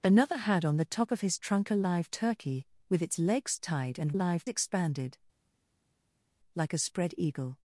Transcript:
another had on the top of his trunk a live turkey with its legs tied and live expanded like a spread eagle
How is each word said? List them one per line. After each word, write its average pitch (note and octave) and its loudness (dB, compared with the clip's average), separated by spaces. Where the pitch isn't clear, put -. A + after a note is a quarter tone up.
another A#3 6
had G3 2
on D3+ 2
the D#3+ 2
top A#3 -2
of A#3 -2
his F#3+ -2
trunk G3+ -2
a G#3+ 0
live F3+ 0
turkey C#3+ -4
with F3 2
its - -4
legs G3+ 0
tied C3 -4
and D3+ 0
live F3+ 0
expanded D3 -2
like E3 -2
a D#3 -2
spread - -2
eagle C#3 -4